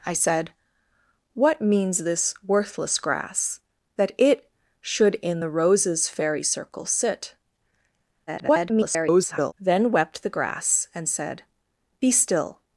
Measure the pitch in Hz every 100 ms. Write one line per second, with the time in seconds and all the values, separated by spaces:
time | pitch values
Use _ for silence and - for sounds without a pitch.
0 | - 170 - 165 165 _ _ _ _ _
1 | _ _ _ - 294 311 208 202 190 175
2 | 165 170 - - 190 202 208 - 160 -
3 | 156 98 - - - - _ _ _ -
4 | 196 - 269 269 _ _ _ _ - -
5 | 208 - 170 170 165 160 170 196 190 160
6 | - - 156 151 151 - - - 180 -
7 | 233 - - _ _ _ _ _ _ _
8 | _ _ - 156 - 311 175 220 202 165
9 | 160 175 175 - 143 - 185 180 233 175
10 | 156 - 202 160 107 - - - - 175
11 | 160 - 151 - _ _ _ _ _ _
12 | 262 247 - 170 143 - _